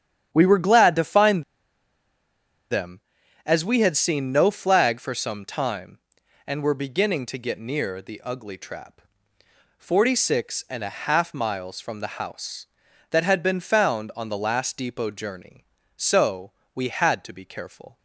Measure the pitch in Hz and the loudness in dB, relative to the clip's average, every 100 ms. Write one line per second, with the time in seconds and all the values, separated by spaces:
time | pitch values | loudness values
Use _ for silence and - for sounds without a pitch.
0 | _ _ _ 151 180 196 185 233 190 160 | _ _ _ 4 6 6 6 6 6 4
1 | 160 202 214 190 - _ _ _ _ _ | 2 4 6 2 -4 _ _ _ _ _
2 | _ _ _ _ _ _ _ 110 90 90 | _ _ _ _ _ _ _ -4 -4 -16
3 | _ _ _ _ - 160 175 240 208 147 | _ _ _ _ 0 0 2 2 2 2
4 | - 147 131 139 190 - 190 190 127 117 | -2 -2 0 4 2 2 2 4 4 0
5 | - 123 117 104 98 - 131 101 95 95 | -6 -6 -6 -8 -8 -4 -4 -4 -10 -20
6 | _ _ _ _ - 143 147 139 139 131 | _ _ _ _ -8 -2 0 -2 -2 -2
7 | 208 160 123 131 117 92 113 147 107 92 | 0 -2 -4 -8 -6 -6 -6 -4 -4 -6
8 | 95 107 127 127 107 95 - 82 - _ | -10 -12 -8 -8 -10 -12 -12 -14 -14 _
9 | _ _ _ _ _ _ _ _ - 180 | _ _ _ _ _ _ _ _ 0 2
10 | 240 254 - 131 - - - 127 101 - | 2 2 0 0 -2 -10 -8 -6 -6 -6
11 | - 156 170 143 113 98 92 - - 107 | 0 0 0 -4 -2 -4 -8 -12 -12 -8
12 | 104 - 92 - - - - _ _ _ | -8 -8 -10 -8 -14 -14 -18 _ _ _
13 | _ 165 170 190 175 185 - 220 185 113 | _ 0 2 0 0 -2 0 2 2 0
14 | 107 - 110 104 107 120 127 - 127 117 | -6 -8 -6 -2 0 0 -2 -6 -8 -4
15 | 110 104 107 92 - - _ _ _ - | -6 -6 -10 -10 -18 -20 _ _ _ -8
16 | - 202 131 95 95 _ _ - 127 - | 2 4 2 -2 -14 _ _ -4 -4 0
17 | 170 110 - 90 95 - 90 - - 117 | 0 0 -6 -18 -14 -12 -12 -14 -20 _